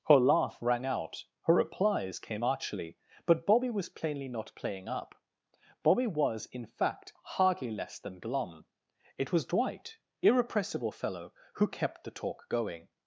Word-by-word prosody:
Her 150 - +11
laugh 130 -2 +5
rang 120 +1 +2
out, 105 -12 -3 0.2
her 165 - +6
replies 175 - +1
came - - -5
archly. 85 0 -2 0.3
But 165 -1 +5
Bobby 240 +5 +5
was 205 -6 -2
plainly 145 -4 -4
not 115 -4 -6
playing 95 -2 -5
up. - - -5 0.7
Bobby 215 +11 +5
was, 150 - 0
in 125 -2 -7
fact, - - -2
hardly 185 -10 +2
less 110 - -6
than 95 -3 -9
glum. 90 -8 -4 0.5
It 135 - -2
was 170 -3 +3
Dwight, 450 -1 -1 0.2
irrepressible 215 - +3
fellow, 90 -4 -6 0.2
who - - +4
kept - - -4
the - - -8
talk - - -6
going. 100 -9 -2
135 Hz, 150 wpm, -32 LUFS, -, 0.7 s, Her